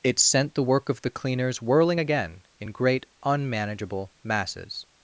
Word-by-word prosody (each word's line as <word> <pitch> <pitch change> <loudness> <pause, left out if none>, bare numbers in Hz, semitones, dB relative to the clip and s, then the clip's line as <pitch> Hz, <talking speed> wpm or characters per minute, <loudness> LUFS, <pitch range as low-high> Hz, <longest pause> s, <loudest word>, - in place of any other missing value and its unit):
It 125 -1 +2
sent 140 +1 +6
the 140 - +1
work 135 +2 +1
of 130 -3 -3
the 125 - -3
cleaners 130 -1 -3
whirling 165 +8 +4
again 135 - -2 0.2
in 105 - -10
great 130 +4 0 0.2
unmanageable 105 -8 -3
masses. 105 -3 -4
130 Hz, 155 wpm, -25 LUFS, 105-140 Hz, 0.2 s, sent